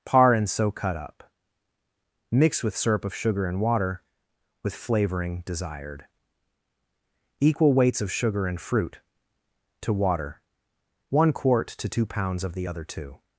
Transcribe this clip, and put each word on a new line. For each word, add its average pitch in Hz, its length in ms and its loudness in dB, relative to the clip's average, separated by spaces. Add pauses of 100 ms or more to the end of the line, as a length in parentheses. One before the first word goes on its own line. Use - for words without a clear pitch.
Par 127 280 6
and 107 160 2
so 107 220 0
cut 92 240 -4
up. - 360 -12 (1000)
Mix 143 320 4
with 110 120 -2
syrup 107 300 0
of 98 100 -4
sugar 98 300 0
and 92 160 -2
water; 104 420 -2 (600)
with 101 100 -2
flavoring 90 720 -2
desired. 76 600 -8 (1300)
Equal 147 340 4
weights 127 280 2
of 98 100 -4
sugar 101 340 -2
and 90 140 -4
fruit, - 400 -2 (840)
to - 120 -2
water; 87 480 -2 (680)
one 156 240 4
quart 127 340 2
to - 220 -8
two 117 160 0
pounds 92 380 -4
of 90 100 -4
the 90 140 -4
other 82 180 -6
two. 69 360 -10 (180)